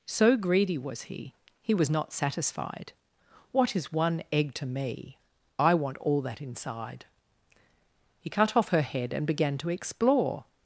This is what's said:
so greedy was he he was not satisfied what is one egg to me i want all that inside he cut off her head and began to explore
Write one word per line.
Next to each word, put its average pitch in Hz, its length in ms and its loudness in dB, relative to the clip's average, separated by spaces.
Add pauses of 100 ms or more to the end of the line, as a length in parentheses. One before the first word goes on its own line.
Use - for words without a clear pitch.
so 233 300 6
greedy 185 420 2
was 127 260 -8
he - 320 -12 (260)
he 220 140 2
was 156 160 4
not 156 200 0
satisfied - 840 -4 (580)
what 254 240 2
is 160 180 -2
one 165 380 0
egg 151 240 0
to - 100 -6
me 131 540 -6 (400)
i 160 160 6
want 139 240 -4
all 143 220 2
that 123 200 -8
inside 120 640 -10 (1120)
he - 80 -14
cut 208 300 2
off 220 120 2
her 165 120 4
head 127 320 -4
and 147 140 0
began 147 320 0
to 170 100 -4
explore 226 760 0 (200)